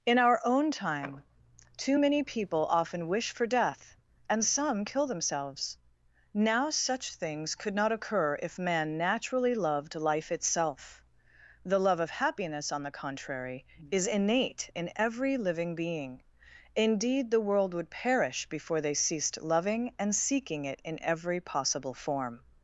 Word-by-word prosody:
In 240 +1 +5
our 245 -1 +7
own 270 +6 +3
time 145 - -4 0.5
too 275 +2 +2
many 290 0 +4
people 175 - -1
often 170 0 0
wish 220 +5 0
for 240 - 0
death, 240 0 0 0.3
and 220 - +2
some 255 -2 +3
kill 280 +6 0
themselves. 140 - -2 0.6
Now 220 +7 +3
such 260 -4 0
things 155 -2 -4
could 210 -2 -5
not 210 +2 +3
occur 190 -9 0
if 175 - -7
man 165 -4 0
naturally 230 +8 +1
loved 155 -6 -1
life 155 +1 -1
itself. 160 - -1 0.6
The 195 +1 +3
love 190 -2 +3
of 165 -1 -1
happiness, 185 - -2
on 145 -1 -3
the 140 - -8
contrary, 130 -2 -7 0.3
is 190 -1 +2
innate 215 +5 +1
in 175 0 -5
every 240 +5 +1
living 170 -6 -2
being; 155 -6 -5 0.5
indeed 225 +4 +2
the 225 -1 +4
world 200 -2 +2
would 170 -1 -5
perish 245 - 0
before 155 +1 -3
they 150 -1 -1
ceased 155 +1 +1
loving 205 +10 0
and 205 +1 +1
seeking 205 - +1
it 135 -1 -6
in 160 -1 -8
every 175 +2 -1
possible 135 -4 -1
form. 130 -5 -4
175 Hz, 150 wpm, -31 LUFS, 155-230 Hz, 0.6 s, our